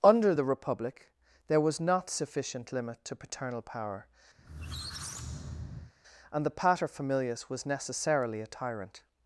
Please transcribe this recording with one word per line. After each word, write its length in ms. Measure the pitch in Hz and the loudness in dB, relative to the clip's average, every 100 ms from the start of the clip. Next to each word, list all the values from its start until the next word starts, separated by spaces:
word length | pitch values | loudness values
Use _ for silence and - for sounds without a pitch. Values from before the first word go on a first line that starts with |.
Under 300 | 196 226 208 | 10 10 6
the 140 | 151 | 4
republic 680 | 135 135 - 110 117 - - _ _ _ _ | 2 0 -2 -4 -4 -8 -20 _ _ _ _
there 120 | 156 | 4
was 220 | 156 151 | 4 2
not 280 | 165 185 180 | 2 2 0
sufficient 640 | - 156 147 127 127 117 | -6 -4 -4 -6 -8 -6
limit 320 | 127 117 117 | -6 -4 -10
to 140 | - 131 | -12 -12
paternal 440 | - - 131 120 | -12 -8 -6 -6
power, 460 | - 117 107 98 - _ - - - 78 78 - - - - - - - - - - - - _ - - - | -8 -8 -6 -6 -12 _ -20 -20 -18 -14 -10 -10 -10 -10 -10 -10 -10 -10 -8 -10 -10 -12 -14 _ -20 -20 -6
and 160 | 151 147 | -2 -2
the 40 | |
pater 380 | - 185 180 156 | 2 4 4 0
familias 600 | - 139 135 127 117 - | -2 -2 0 0 -4 -6
was 180 | 131 139 | -8 -4
necessarily 760 | 139 - 123 160 147 120 107 | -4 -4 -4 2 2 2 -4
a 60 | 110 | -8
tyrant. 560 | - 127 113 92 - _ _ | -8 -6 -6 -10 -14 _ _